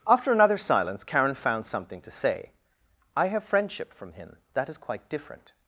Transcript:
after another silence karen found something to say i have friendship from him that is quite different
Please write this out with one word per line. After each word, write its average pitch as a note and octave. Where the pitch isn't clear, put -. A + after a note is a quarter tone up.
after A#3+
another G#3+
silence G2+
karen C3+
found A2+
something F#2
to -
say -
i E3+
have G#3
friendship -
from F2+
him F2
that C3
is D#3
quite -
different -